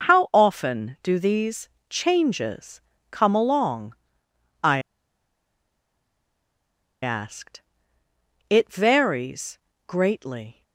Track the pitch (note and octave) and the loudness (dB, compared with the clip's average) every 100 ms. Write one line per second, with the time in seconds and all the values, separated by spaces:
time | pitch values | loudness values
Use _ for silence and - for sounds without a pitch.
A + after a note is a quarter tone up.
0 | - F#4 - G#3 G#3 - C#3 A#2+ A2 C3+ | 4 4 6 4 4 2 -4 -4 -8 -8
1 | - F3+ G3 G#3+ A3 A3+ - _ _ - | -4 0 0 0 -4 -8 -16 _ _ -4
2 | E4+ F4+ D#4 - A2+ - - - _ _ | 0 2 2 0 -6 -6 -16 -20 _ _
3 | _ - G#3 G#3 A#3+ C#4+ G#3 A#2 G#2+ - | _ 0 2 2 0 0 -2 -4 -10 -18
4 | _ _ _ _ _ _ D#3 C3+ - _ | _ _ _ _ _ _ 0 0 -4 _
5 | _ _ _ _ _ _ _ _ _ _ | _ _ _ _ _ _ _ _ _ _
6 | _ _ _ _ _ _ _ _ _ _ | _ _ _ _ _ _ _ _ _ _
7 | B2+ A2+ G#2 - - - _ _ _ _ | -6 -6 -8 -14 -20 -20 _ _ _ _
8 | _ _ _ _ _ G#3+ - F3+ G#3+ C#4 | _ _ _ _ _ 0 0 0 2 4
9 | B3+ C3 B2+ C#3+ - - _ _ - F3 | 2 -2 -6 -12 -14 -16 _ _ -8 0
10 | F#3 G#3 C#3 B2 A2 - _ | 0 0 -8 -12 -14 -20 _